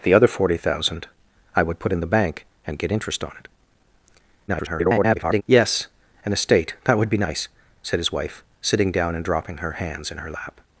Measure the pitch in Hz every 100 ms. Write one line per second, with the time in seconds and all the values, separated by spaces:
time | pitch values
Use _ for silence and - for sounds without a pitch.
0 | 92 98 120 - 95 82 87 76 - 80
1 | - _ _ _ _ - 82 82 107 90
2 | 82 110 90 - - _ - 76 82 107
3 | - - 73 - - _ _ _ _ _
4 | _ _ _ _ - 87 - 82 82 110
5 | 113 110 80 104 - 123 107 - - _
6 | _ _ 104 98 - 101 82 - - 110
7 | 110 104 90 76 - _ _ _ - 87
8 | 85 71 76 - _ _ - 107 95 90
9 | 85 82 82 80 - 73 82 76 87 73
10 | 76 78 78 76 - _ _ _